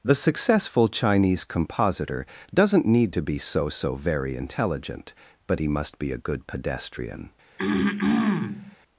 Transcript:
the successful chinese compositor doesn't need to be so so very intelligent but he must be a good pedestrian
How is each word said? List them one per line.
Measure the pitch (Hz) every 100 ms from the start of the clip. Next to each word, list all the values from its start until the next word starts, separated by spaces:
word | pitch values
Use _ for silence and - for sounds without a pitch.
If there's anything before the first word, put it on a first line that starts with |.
the | 107
successful | 139 - 143 - 220 - - 113
chinese | - 110 101 95 92
compositor | - - 80 - 104 87 71 64 65 - -
doesn't | - 202 190 -
need | 117 110
to | 87
be | 78 71
so | - 90 73
so | - 73 67
very | 76 76 67
intelligent | 64 65 - 107 71 - 58 - - - _ -
but | 85
he | 76
must | 73 73 -
be | 71
a | 62
good | - 69 -
pedestrian | 69 67 64 - - 58 - - _ _ - 190 196 202 208 202 226 214 175 - - - - _